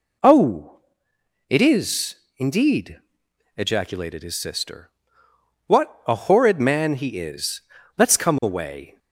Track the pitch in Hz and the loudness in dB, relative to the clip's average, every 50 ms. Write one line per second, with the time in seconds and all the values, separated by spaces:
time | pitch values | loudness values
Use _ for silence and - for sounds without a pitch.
0 | _ _ _ _ - 254 311 285 180 123 92 78 73 - - _ _ _ _ _ | _ _ _ _ 6 6 8 8 6 2 0 -6 -12 -16 -20 _ _ _ _ _
1 | _ _ _ _ _ _ _ _ _ _ 123 143 240 311 294 196 131 - - - | _ _ _ _ _ _ _ _ _ _ 0 2 4 4 2 2 -2 -4 -6 -6
2 | - - - _ _ _ _ _ 131 135 135 208 277 302 240 123 90 - 80 - | -8 -8 -12 _ _ _ _ _ -6 -2 0 0 0 2 0 -2 -4 -10 -20 -20
3 | _ _ _ _ _ _ _ _ _ _ _ - 104 - 110 104 90 - 98 90 | _ _ _ _ _ _ _ _ _ _ _ -8 -4 -2 -2 -4 -4 -6 -8 -8
4 | 87 85 82 80 80 87 - - - 82 - - - - - - - _ _ _ | -8 -10 -10 -12 -12 -10 -10 -8 -10 -8 -8 -10 -10 -10 -14 -20 -20 _ _ _
5 | _ _ _ _ _ _ _ _ _ _ _ _ _ _ 175 262 302 - - _ | _ _ _ _ _ _ _ _ _ _ _ _ _ _ 2 2 2 -2 -12 _
6 | _ - 117 110 - - 185 233 269 220 196 151 120 131 143 151 156 156 147 127 | _ -4 -4 -2 2 4 4 4 6 2 2 2 0 0 0 0 -2 -2 -4 -4
7 | 135 131 110 92 85 78 71 71 - - - - _ _ _ - _ _ _ - | -6 -8 -6 -6 -8 -8 -8 -8 -10 -10 -10 -12 _ _ _ -20 _ _ _ 0
8 | 160 - - - - 170 151 131 - 101 90 87 82 71 71 69 69 - _ _ | 2 2 2 0 0 0 0 0 -2 -4 -4 -6 -8 -8 -12 -16 -18 -20 _ _
9 | _ _ | _ _